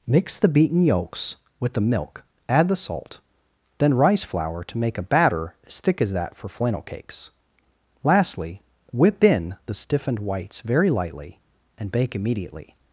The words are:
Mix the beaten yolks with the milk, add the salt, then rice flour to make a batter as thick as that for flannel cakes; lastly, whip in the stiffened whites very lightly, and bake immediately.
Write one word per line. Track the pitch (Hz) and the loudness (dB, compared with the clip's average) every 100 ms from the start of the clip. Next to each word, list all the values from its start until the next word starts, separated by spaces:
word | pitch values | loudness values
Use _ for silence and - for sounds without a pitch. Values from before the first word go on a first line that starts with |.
| - | 2
Mix | 147 - - | 2 2 0
the | 196 | 2
beaten | 143 156 170 | 4 4 4
yolks | 170 92 87 - - - _ _ | 4 2 -2 -8 -10 -10 _ _
with | 127 | -4
the | 120 | 0
milk, | 107 113 73 - _ _ - | 0 0 -4 -14 _ _ 0
add | 135 180 | 2 2
the | |
salt, | 190 - 85 - - _ _ _ _ _ _ | 0 -4 -8 -10 -20 _ _ _ _ _ _
then | 147 | 2
rice | 127 156 202 | 4 4 2
flour | - 90 80 85 | -2 -4 -4 -6
to | 85 117 | -8 -4
make | 117 107 | -4 -4
a | |
batter | 92 151 165 82 82 _ - | 0 2 4 2 -6 _ -12
as | - | -4
thick | - 180 | -2 0
as | 104 | -2
that | 92 85 | -2 -4
for | - 95 | -8 -16
flannel | - 120 92 | -4 -2 -2
cakes; | - - - - - _ _ _ _ _ _ _ | -8 -14 -12 -12 -12 _ _ _ _ _ _ _
lastly, | 139 196 180 - 80 95 _ _ _ | 2 4 2 -4 -8 -12 _ _ _
whip | 120 175 208 | 2 2 6
in | 208 113 85 95 | 4 4 -2 -10
the | - | -8
stiffened | 104 - 143 - 113 | -6 -2 -2 -2 -4
whites | 104 98 95 - | -4 -6 -8 -10
very | 113 131 196 | -2 2 2
lightly, | 113 85 73 73 - _ _ _ _ | 0 -2 -8 -16 -18 _ _ _ _
and | 101 | -4
bake | 117 123 | -2 -2
immediately. | 101 107 110 85 78 - _ _ | -2 -2 -4 -6 -12 -16 _ _